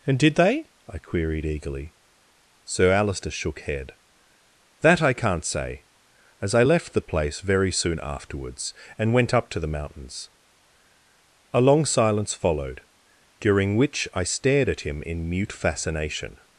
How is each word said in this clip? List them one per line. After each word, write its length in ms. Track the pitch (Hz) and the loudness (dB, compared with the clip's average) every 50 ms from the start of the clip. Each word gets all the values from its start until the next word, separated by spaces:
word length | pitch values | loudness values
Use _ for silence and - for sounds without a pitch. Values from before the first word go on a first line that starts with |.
| _ | _
"And 100 | 139 135 | 0 2
did 180 | 123 147 156 156 | 4 4 4 6
they?" 340 | - 170 196 254 320 311 _ _ _ _ | 6 4 4 4 0 -4 _ _ _ _
I 100 | - - | -14 -14
queried 480 | 80 _ - - 87 80 80 78 78 76 | -14 _ -4 -2 0 0 0 -2 -2 -2
eagerly. 480 | 78 76 76 - 78 69 69 73 78 _ _ _ _ _ _ _ _ _ _ _ _ _ _ _ | -4 -4 -4 -6 -8 -8 -8 -10 -12 _ _ _ _ _ _ _ _ _ _ _ _ _ _ _
Sir 260 | - - - 92 90 | -8 0 4 4 4
Alister 400 | 95 101 107 104 90 - - 80 | 6 4 2 0 -2 -4 -6 -8
shook 300 | - - - 82 73 - | -8 -4 -6 -6 -6 -6
head. 320 | - - 73 69 67 - - _ _ _ _ _ _ _ _ _ _ _ _ _ _ _ _ _ | -8 -6 -6 -6 -8 -12 -18 _ _ _ _ _ _ _ _ _ _ _ _ _ _ _ _ _
"That 200 | - 156 180 160 | 4 4 4 6
I 120 | 160 139 123 | 4 0 0
can't 320 | - - 107 90 80 - | 2 0 0 0 0 -4
say, 400 | - - 78 67 64 62 - _ _ _ _ _ _ _ _ _ _ _ _ | -4 -4 -4 -6 -6 -10 -12 _ _ _ _ _ _ _ _ _ _ _ _
as 140 | 107 104 - | -6 0 4
I 80 | 117 | 4
left 320 | 123 135 165 165 - - - | 4 6 4 2 0 -2 -4
the 80 | 107 | -4
place 380 | - - - 80 76 73 - - | -4 0 -2 -2 -2 -2 -4 -6
very 280 | - 95 95 95 95 95 | -2 0 2 2 2 0
soon 300 | 87 - - 87 85 78 | 0 -2 -2 -2 -2 -2
afterwards 720 | - 71 71 - - _ - 69 67 62 62 - - - - - - - - - | -6 -8 -10 -10 -10 _ -12 -10 -10 -12 -12 -12 -12 -12 -14 -16 -20 -20 -6 -2
and 160 | 110 113 117 | 0 2 4
went 200 | 123 123 117 - | 2 2 4 0
up 160 | 117 - _ | 0 0 _
to 100 | - 87 | -8 -6
the 80 | 80 78 | -4 -4
mountains." 640 | 78 76 73 71 - 73 67 64 - - - - _ _ _ _ _ _ _ _ _ _ _ _ _ _ _ _ _ _ _ _ _ _ _ _ | -4 -6 -8 -10 -12 -16 -16 -14 -14 -16 -16 -18 _ _ _ _ _ _ _ _ _ _ _ _ _ _ _ _ _ _ _ _ _ _ _ _
A 80 | - 120 | 2 4
long 240 | 127 135 143 156 156 | 6 6 6 6 4
silence 480 | - - 135 113 110 107 107 104 - | 2 2 2 2 4 2 0 -2 -4
followed, 500 | - - - 90 80 76 69 65 64 - _ _ _ _ _ _ _ _ _ _ _ _ | -6 0 0 0 0 0 -4 -8 -10 -12 _ _ _ _ _ _ _ _ _ _ _ _
during 360 | - 107 98 98 98 98 104 | 0 2 4 4 4 2 2
which 320 | 110 135 147 - - - - - | 2 2 2 0 -6 -8 -6 -4
I 100 | 92 90 | -4 -4
stared 440 | - - - - 131 139 143 131 95 | -4 -4 -2 0 2 2 2 2 0
at 140 | 80 - | -2 -4
him 200 | - 80 71 76 | -4 -6 -6 -6
in 260 | - - 85 82 82 82 | -6 -6 -6 -4 -4 -2
mute 240 | 87 92 101 - | -2 -2 -2 -4
fascination. 880 | - - - 87 76 - - 85 80 78 78 76 - - - 52 50 - _ _ _ | -6 -2 -2 -2 -2 -2 -6 -4 -4 -4 -4 -4 -6 -8 -12 -12 -16 -20 _ _ _